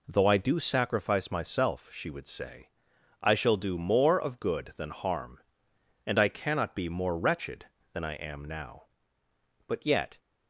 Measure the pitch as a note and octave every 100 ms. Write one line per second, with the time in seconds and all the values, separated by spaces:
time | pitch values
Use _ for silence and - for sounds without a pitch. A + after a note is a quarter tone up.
0 | - G2 G2 G2+ B2 E3+ - C3 B2 A2
1 | - G2+ - F2+ D#3+ - B2+ - - -
2 | E2 C#2 - - B1 B1 - _ _ _
3 | _ _ G#2+ G#2+ A#2+ G#2 G2 F2 F2 A#2
4 | D3 F3 C#3+ B2 G2+ D#2 C2+ - D2+ -
5 | F#2+ E2 B1 C2 _ _ _ _ _ _
6 | - G#2+ G#2 - D3 D3+ G#2+ - E2+ F2
7 | F#2 E2+ A2+ E3+ - C2 - _ _ F2+
8 | D#2+ D2+ D2+ C#2+ D2 D#2 C2+ - _ _
9 | _ _ _ _ _ _ - A#2+ D3 B2
10 | C2 - _ _